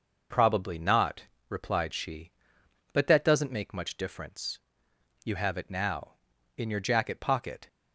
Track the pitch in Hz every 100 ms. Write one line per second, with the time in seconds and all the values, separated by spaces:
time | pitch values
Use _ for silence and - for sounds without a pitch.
0 | _ _ _ - 113 104 95 82 85 113
1 | 92 - - _ _ 95 - 95 82 -
2 | - 78 82 _ _ _ _ _ _ 143
3 | 139 151 - 147 139 117 98 95 85 -
4 | 95 - 78 - - - _ _ _ _
5 | _ _ - 95 98 90 - 92 101 78
6 | - _ _ _ _ - 113 104 98 117
7 | 110 95 - 131 - - - _ _